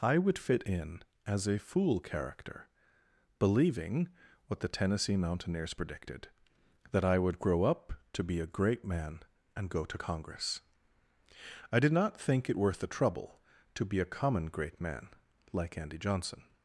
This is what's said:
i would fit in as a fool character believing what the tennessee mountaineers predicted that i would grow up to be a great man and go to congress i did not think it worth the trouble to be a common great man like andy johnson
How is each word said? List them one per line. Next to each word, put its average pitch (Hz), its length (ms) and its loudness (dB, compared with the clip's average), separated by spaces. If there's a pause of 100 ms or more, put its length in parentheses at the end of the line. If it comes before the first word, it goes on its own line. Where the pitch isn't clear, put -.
i 127 160 4
would 185 220 2
fit - 240 2
in 82 400 -4 (240)
as 101 200 0
a 104 120 2
fool 160 400 2
character - 680 -8 (720)
believing 113 720 2 (380)
what - 140 -4
the - 60 -2
tennessee 101 480 2
mountaineers 85 600 -2
predicted 73 560 -10 (640)
that 95 120 4
i 92 160 4
would 90 180 2
grow 87 260 4
up 143 300 0 (200)
to - 100 -2
be 87 160 -2
a 80 80 -4
great 107 380 0
man 80 380 -4 (340)
and 95 120 -4
go 80 140 -2
to - 140 -8
congress - 680 -6 (1080)
i 117 80 4
did 151 140 6
not 196 220 2
think 131 320 0
it 127 100 0
worth 98 240 2
the 95 80 -4
trouble - 520 -2 (340)
to 113 120 -2
be 98 140 0
a 87 60 2
common 104 420 0
great 80 320 -6
man 78 280 -6 (460)
like 87 240 -4
andy 80 200 -8
johnson 95 460 -4 (200)